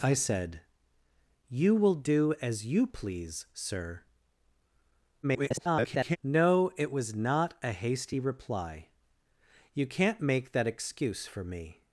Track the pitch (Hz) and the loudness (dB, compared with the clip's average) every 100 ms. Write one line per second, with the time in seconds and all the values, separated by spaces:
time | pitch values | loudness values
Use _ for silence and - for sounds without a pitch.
0 | 135 135 - 98 87 82 _ _ _ _ | 4 2 2 0 -2 -8 _ _ _ _
1 | _ _ _ _ _ 127 185 220 208 165 | _ _ _ _ _ 0 4 6 4 2
2 | 135 151 151 156 123 110 110 180 247 - | 2 4 4 0 -2 -4 0 0 0 -2
3 | 104 90 82 76 - - - 95 85 85 | -6 -6 -8 -10 -14 -12 -6 -6 -6 -10
4 | _ _ _ _ _ _ _ _ _ _ | _ _ _ _ _ _ _ _ _ _
5 | _ _ 139 131 139 - 180 160 139 143 | _ _ 0 0 0 0 2 2 2 0
6 | 123 170 135 156 170 180 185 - 147 139 | 0 -2 0 4 6 4 2 0 -2 -2
7 | 110 107 113 147 165 - 123 104 120 127 | -4 -2 0 2 0 -4 -6 -4 -2 -4
8 | - 135 131 131 - 104 85 78 80 _ | -4 -4 -4 -6 -6 -6 -4 -10 -16 _
9 | _ _ _ _ _ - _ - 135 - | _ _ _ _ _ -20 _ -6 -4 2
10 | 196 220 143 131 131 127 113 - - - | 2 2 0 0 0 0 0 -2 -12 -4
11 | 131 95 - 104 87 87 80 78 _ | -4 -4 -10 -10 -8 -8 -10 -16 _